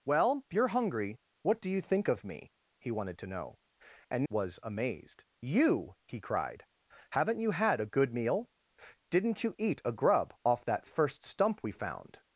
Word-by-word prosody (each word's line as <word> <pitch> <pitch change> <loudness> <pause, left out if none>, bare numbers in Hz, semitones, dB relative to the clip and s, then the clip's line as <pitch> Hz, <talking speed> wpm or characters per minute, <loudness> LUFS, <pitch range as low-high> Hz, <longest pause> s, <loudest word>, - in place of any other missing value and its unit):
"Well, 250 - +3
you're 240 +5 +5
hungry, 130 - -1 0.2
what 215 +6 +2
do 185 -3 -5
you 190 0 0
think 195 +3 +1
of - - +1
me?" 95 - -11 0.3
he 120 - -5
wanted 95 -6 -4
to 95 - -10
know. 95 -1 -8 0.5
And 125 +2 +1
was 95 -4 -2
amazed. 115 +3 -5 0.2
"You!" 305 - +3
he - - -9
cried. - - -3 0.5
"Haven't 225 0 +2
you 225 -1 +2
had 210 - +3
a - - -1
good 135 +3 +2
meal? 120 - 0 0.6
Didn't 215 +6 +2
you 230 - -1
eat 215 0 0
a - - 0
grub 115 - +3
off 120 0 +4
that - - -1
first 150 -2 0
stump 215 +2 +1
we - - -3
found?" - - -8
155 Hz, 175 wpm, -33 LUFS, -, 0.6 s, you're